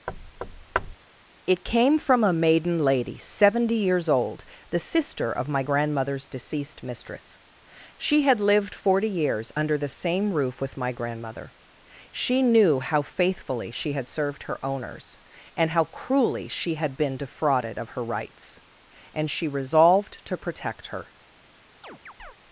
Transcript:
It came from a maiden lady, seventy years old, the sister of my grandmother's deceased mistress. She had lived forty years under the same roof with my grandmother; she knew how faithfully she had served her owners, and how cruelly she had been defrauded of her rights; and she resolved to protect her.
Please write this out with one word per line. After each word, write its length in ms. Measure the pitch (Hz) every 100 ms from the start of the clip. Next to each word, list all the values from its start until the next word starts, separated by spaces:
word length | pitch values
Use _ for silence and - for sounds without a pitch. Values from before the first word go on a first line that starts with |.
| - - - - - - - - - - - _ - - -
It 160 | 185
came 340 | - 233 254 302
from 260 | - 247
a 100 | 208
maiden 440 | 165 165 160 160 170
lady, 400 | 143 131 113 117
seventy 600 | - - 202 226 233 226
years 300 | 190 180 160
old, 380 | 131 107 - - - -
the 80 | -
sister 540 | - 330 - - 117
of 160 | - 127
my 160 | 143
grandmother's 640 | 135 143 151 143 135 139 -
deceased 560 | 131 - 151 143 -
mistress. 560 | 127 120 - 95 - - - - - - - -
She 260 | - 302
had 180 | 277 226
lived 340 | 202 208 202
forty 340 | - 202 190 214
years 440 | 185 147 110 113
under 220 | - 151 151
the 120 | 143
same 440 | - 165 180 208
roof 300 | 165 131 -
with 160 | 135 -
my 120 | 127
grandmother; 600 | 123 120 117 113 113 - - - - - - -
she 300 | - - 254
knew 380 | 254 226 196 135
how 240 | 131 151
faithfully 680 | 143 - 180 185 - 123 98
she 220 | - 156
had 160 | 143 131
served 360 | - 147 143
her 200 | - -
owners, 560 | 139 135 98 - - - - - - -
and 140 | 160
how 120 | 165
cruelly 640 | 160 - - 269 214 120 117
she 280 | - 175 151
had 200 | 151 135
been 220 | 147 131
defrauded 600 | 139 - 151 135 113 -
of 120 | 113
her 140 | -
rights; 580 | 117 110 117 - - - - - - - -
and 180 | - 156
she 160 | - 160
resolved 800 | 139 131 156 165 190 202 -
to 140 | - 185
protect 480 | - - 123 - -
her. 280 | 95 - - - - - - - - - - - - 640 - -